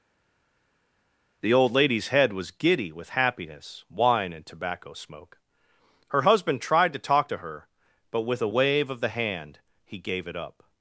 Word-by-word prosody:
The 110 - +1
old 130 -1 +5
lady's 130 -4 +2
head 135 -5 +4
was 90 -2 -8
giddy 150 - +1
with 85 +1 -15
happiness, 90 - -3
wine 115 -6 +2
and 80 -2 -15
tobacco - - -9
smoke; - - -17 0.7
her 140 - +1
husband 190 - +3
tried 175 +2 +3
to - - -7
talk 145 0 +1
to - - -5
her - - -14 0.4
but 115 - -2
with 125 +2 -4
a - - 0
wave 135 +6 +2
of 135 -3 -9
the 115 -2 -2
hand 95 -11 -5 0.3
he 105 - -13
gave 90 0 -6
it 85 - -10
up. - - -11
120 Hz, 165 wpm, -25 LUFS, 90-140 Hz, 0.7 s, old